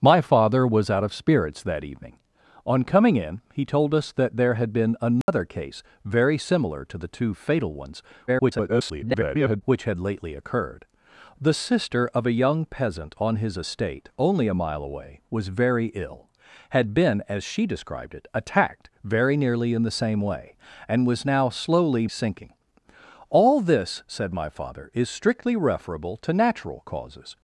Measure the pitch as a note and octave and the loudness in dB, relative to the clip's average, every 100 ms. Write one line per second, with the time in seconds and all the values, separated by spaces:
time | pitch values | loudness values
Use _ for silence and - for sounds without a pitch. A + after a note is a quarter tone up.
0 | C3+ E3+ - B2 A2 C3 B2+ A2 G#2 G2 | 8 6 6 4 6 4 4 2 2 0
1 | G#2 - - D3+ D2+ - F#2 D#2 C#2+ C2+ | -2 -2 2 2 2 -6 -6 -6 -8 -14
2 | - _ _ _ _ - - C3 B2 F#3+ | -18 _ _ _ _ -12 -2 0 4 4
3 | A#3 C#3 D#2+ G2 _ - C#3 C#3+ D3 D#3 | 6 2 -2 -10 _ -8 -2 0 2 0
4 | - - B2+ A2 B2 A2+ A#2 A2+ A2+ A2+ | -2 -2 -2 2 0 2 -2 0 0 0
5 | A#2+ A#2+ B2 C3 F2 - C#2+ - _ _ | 0 2 2 -2 -4 -8 -10 -12 _ _
6 | G#2 A#2 C3 D#3 - F3+ G#2 D2 C#2 F2 | -2 2 2 0 0 0 0 -6 -10 -10
7 | E2+ - A#2 F#2+ - E3 F#2 D2 C2+ - | -12 -4 -4 -4 -2 -2 -2 -8 -14 -16
8 | _ - - B2+ C3 - G2+ A#2 - B2 | _ -14 -2 2 2 2 0 0 0 -6
9 | A2+ G2+ D2+ D3 C3 G#2 - A#2+ - F2+ | -2 0 0 0 0 0 0 0 0 -2
10 | F#2+ G2+ E2+ C#2+ - B2 D2 - - _ | -4 -4 -8 -10 -6 -4 -4 -10 -20 _
11 | _ - - _ D3 D3+ - A#3+ - B2 | _ -20 -20 _ -2 0 0 0 0 -2
12 | A#2+ A#2+ A#2+ A#2 C3 D#3 D#3 - A#2+ D#2+ | 0 0 0 2 2 0 -4 -4 -4 -4
13 | D2+ - A2 A2+ A2+ F2+ E2 - G2+ C#2 | -12 -4 -2 0 -2 -4 -10 -4 -6 -6
14 | - - D3+ G3 A2 F2+ E2 D2+ C#2 C#2 | -14 -2 0 2 0 0 -2 -4 -8 -10
15 | D2+ D#2+ _ A2+ G2 F#2 B2 A#2+ A2+ G2+ | -14 -20 _ -6 -4 0 2 2 -2 -6
16 | E2+ C2 _ _ _ - - C3 A2+ A2+ | -10 -12 _ _ _ -20 -2 0 2 2
17 | F3 G#2 - G2+ - - A3 F2 - C2 | 2 2 -2 -8 -6 -4 -2 -4 -8 -10
18 | B1 - - A#2 - G3 - - - _ | -10 -16 -6 -6 0 0 0 -2 -20 _
19 | G2+ A2 C3 D3 C3 A#2 A#2+ A2+ A2+ - | -2 2 2 2 2 2 0 2 0 0
20 | A#2 G#2+ G2+ E2 - _ - - - A#2 | -2 0 -2 -4 -10 _ -20 -20 -4 0
21 | B2 A#2+ C#3+ C3+ B2+ - - E3+ E3 A#2+ | 2 0 0 2 0 -2 0 2 2 2
22 | A2+ - A#2 F#2 - _ _ _ _ - | 0 -2 -4 -4 -14 _ _ _ _ -20
23 | - - - D#3 A#3 D4 F3+ C3+ F2+ - | -20 -20 2 4 6 4 4 2 0 -10
24 | _ - G2 F2 D2+ - D2 - C#2+ A#2 | _ -6 -4 -4 -6 -8 -10 -10 -8 -4
25 | B2 - G#3+ B3 B3 A3+ C#3+ E2+ - D#2+ | -4 0 0 0 -2 0 0 0 -6 -8
26 | F2 G#2 - F3+ A#3 - E2+ B1 - C2+ | -8 -8 -4 2 0 0 -10 -12 -8 -10
27 | A#1+ C2 - - _ | -10 -18 -20 -20 _